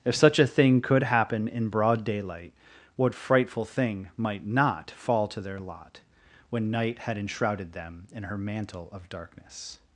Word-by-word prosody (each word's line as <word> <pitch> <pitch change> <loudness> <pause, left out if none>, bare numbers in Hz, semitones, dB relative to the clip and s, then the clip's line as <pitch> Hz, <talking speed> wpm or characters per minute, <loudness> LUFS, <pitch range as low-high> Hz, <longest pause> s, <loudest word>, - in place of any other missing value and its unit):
If 120 -1 0
such 150 +4 +7
a 150 - +8
thing 130 -1 +5
could 135 +2 +3
happen 115 -3 +1
in 115 -1 -4
broad 110 +1 +2
daylight 95 -6 -7 0.4
what 125 -1 +1
frightful 125 -3 +1
thing 110 -4 -3
might 105 -3 -4
not 135 +7 +1
fall 110 -4 0
to 110 - -10
their 95 0 -10
lot 95 -4 -15 0.5
when 110 -2 -3
night 115 +1 -2
had 115 -2 -5
enshrouded 100 -2 -4
them 85 +2 -13
in 110 - -11
her 105 +1 -8
mantle 100 -3 -8
of 95 -3 -16
darkness. - - -14
110 Hz, 170 wpm, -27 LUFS, 100-120 Hz, 0.5 s, a